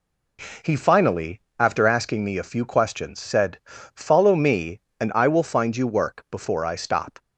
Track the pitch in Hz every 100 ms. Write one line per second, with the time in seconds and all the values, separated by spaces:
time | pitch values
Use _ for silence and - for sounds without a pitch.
0 | _ _ _ _ - - - 143 - 190
1 | 151 87 80 92 _ - 120 - 110 117
2 | - 110 101 95 - 120 120 123 110 -
3 | 76 76 - 113 95 - _ - - -
4 | - 156 202 180 147 104 82 92 _ _
5 | 113 113 131 165 160 123 117 113 127 104
6 | 80 - _ 98 - 87 82 85 - 85
7 | - - _